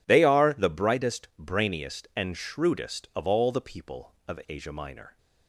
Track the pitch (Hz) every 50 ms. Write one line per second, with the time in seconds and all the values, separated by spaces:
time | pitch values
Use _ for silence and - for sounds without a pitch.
0 | _ - - 151 165 143 139 143 147 151 147 107 95 87 78 80 98 110 120 131
1 | 127 120 - - - _ _ - 78 - 90 101 110 104 90 78 71 67 - -
2 | - _ _ 110 98 92 87 - - - - - 156 175 139 - - - - -
3 | - _ _ - 78 92 101 113 120 127 123 131 - - - 85 - - 65 64
4 | - - _ _ _ - 87 69 - - 78 - - 80 73 76 73 69 67 57
5 | 107 - _ _ _ _ _ _ _